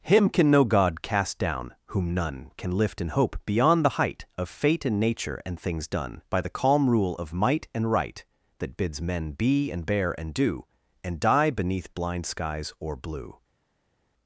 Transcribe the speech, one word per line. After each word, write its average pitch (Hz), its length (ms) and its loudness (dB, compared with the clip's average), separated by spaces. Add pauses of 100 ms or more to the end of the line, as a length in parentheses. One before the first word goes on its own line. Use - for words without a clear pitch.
Him 202 280 6
can 156 200 4
no 143 160 8
God 95 360 4
cast 101 360 -2
down, 67 380 -4 (120)
whom 87 260 0
none 73 440 -2
Can 92 140 -4
lift 101 300 0
in 82 80 -2
hope 127 360 0
beyond 147 400 2
the - 120 2
height - 320 -4 (100)
Of 92 120 -4
fate 156 360 0
and 107 160 0
nature 113 440 -2
and 87 140 -6
things 82 280 -4
done 67 440 -6
By 92 100 0
the 82 100 -6
calm 139 380 2
rule 101 280 2
of 82 160 -8
might 110 420 0
and 113 160 0
right 85 340 -2 (340)
That 67 180 -8
bids 78 240 -2
men 82 320 -4
be 135 380 0
and 85 140 -6
bear 98 340 0
and 80 140 -8
do, 98 320 -2 (380)
And 87 180 -6
die 139 300 2
beneath 92 440 -4
blind 87 320 -4
skies 78 520 -6
or 78 180 -6
blue. 67 420 -10 (880)